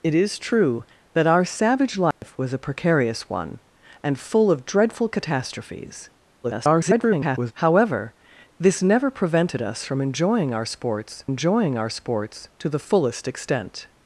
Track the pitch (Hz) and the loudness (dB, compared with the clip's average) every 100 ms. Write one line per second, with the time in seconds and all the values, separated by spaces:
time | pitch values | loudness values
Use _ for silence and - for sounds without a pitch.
0 | 165 160 202 - - 233 160 117 - _ | 2 2 0 -2 -2 2 2 0 -8 _
1 | _ 165 160 170 180 - 220 262 269 196 | _ 2 4 4 2 0 2 2 0 2
2 | 170 - - - 131 131 - 139 175 160 | 0 -2 -10 -8 -4 -4 -6 -2 2 4
3 | 117 113 - 92 80 - _ _ - - | 2 -2 -6 -6 -6 -12 _ _ -20 -8
4 | 143 135 - 220 214 151 - 196 226 - | -4 -4 0 2 4 2 2 2 2 0
5 | 226 - - 139 123 - - - - - | -2 -2 -2 -4 -4 -12 -12 -14 -14 -16
6 | - _ _ _ 120 107 147 165 165 233 | -20 _ _ _ -6 0 2 2 4 2
7 | 233 170 147 123 120 - 160 175 226 120 | 2 2 0 -2 -4 0 4 4 4 0
8 | 113 _ _ - - _ 180 180 185 233 | -6 _ _ -20 -20 _ 0 2 2 4
9 | 277 - 180 165 170 120 110 113 - 135 | 2 -2 0 2 0 -2 -6 -6 -4 -2
10 | 135 127 175 233 143 113 113 - 120 107 | -2 0 0 2 0 -2 -4 -6 -4 -4
11 | 110 - - 131 160 220 180 120 113 - | -6 -12 -6 -2 0 2 0 -2 -4 -6
12 | - 113 107 - - _ 156 143 - 202 | -4 -4 -4 -10 -20 _ -4 -4 0 2
13 | 131 - - - - 131 92 - - _ | 2 -2 -8 -8 -4 -4 -4 -14 -20 _